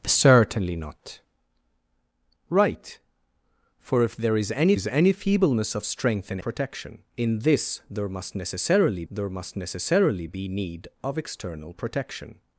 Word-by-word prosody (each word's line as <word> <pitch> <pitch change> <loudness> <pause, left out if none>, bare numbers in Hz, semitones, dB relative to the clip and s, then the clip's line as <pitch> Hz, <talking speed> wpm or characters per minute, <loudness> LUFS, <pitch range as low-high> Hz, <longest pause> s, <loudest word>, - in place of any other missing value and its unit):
'Certainly 110 -9 +6
not.' 80 -3 -12 1.3
'Right; - - +1 0.8
for 125 -2 +1
if 115 - -1
there 115 -1 0
is 105 0 -2
any 160 - +4
is - - 0
any 165 +8 +4
feebleness 190 - +1
of 105 0 -4
strength 105 -5 -2
in 95 - -4
protection, 90 - -7
in 115 -2 -1
this 150 +2 +2
there 100 -2 -4
must 95 +1 -8
necessarily 95 - +1
there 100 -1 -5
must 95 +1 -9
necessarily 95 - 0
be 95 +3 -8
need 95 -3 -7 0.2
of 135 +3 -4
external 85 - -8
protection.' - - -8
105 Hz, 135 wpm, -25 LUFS, 95-130 Hz, 1.3 s, Certainly